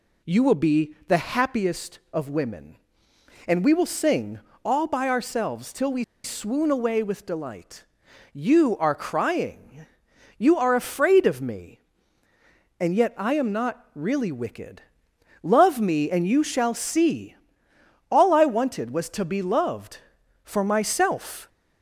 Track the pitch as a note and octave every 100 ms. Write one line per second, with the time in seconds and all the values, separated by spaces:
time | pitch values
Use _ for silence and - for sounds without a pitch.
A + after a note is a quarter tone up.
0 | _ _ - F#3+ C4+ E3 D#3 D3+ D3+ -
1 | - F3 - A#3+ B3+ A#3 F#3 E3+ - -
2 | _ D#3 C#3 D3 B2+ F2 C#2+ - _ _
3 | _ _ _ - - F3 G#3+ D#4+ E4+ -
4 | D#4 F3+ G#2 G#2+ _ _ G#3 C4+ D#4 C4
5 | C4 B3+ - A#3+ F#3 A#2 B2 - C4+ B3+
6 | A#3 _ - - G#3 C#4 D#4 C4+ A#3 A3+
7 | G#3 G3 - D#3+ C#3 G2+ - - _ _
8 | _ - - C#3+ E3 E4 C#4 F#3 D#3 C#3+
9 | - D#3 B3 F4 C3 - - C#3+ D#3+ _
10 | _ _ _ _ B3 E4+ B3+ B3 - -
11 | D#4 F#4+ A#3+ B2+ C3 G2+ F2 - _ _
12 | _ _ _ _ _ _ _ _ F3 F#3+
13 | A#3 - G3+ D4+ A#3+ G3+ B3 - _ D3+
14 | E3 C#4+ G#3+ B2+ A#2 - G#2+ - _ _
15 | _ _ _ _ D#3 B3+ F#4 C4 G3+ D3+
16 | D3 F3+ F3 C#4 D4+ - A#3+ A#3 - D#4+
17 | E4 C3+ G2 _ _ _ _ _ _ _
18 | _ C4+ F#4 D#4 D#4 A3 C4 - A#2 C#3+
19 | E3 - E3+ G3 F3+ B3 E4+ A2 G2+ -
20 | _ _ _ _ - G#3 G3 G#3+ G#3 -
21 | F#4 C3+ - - - _ _ _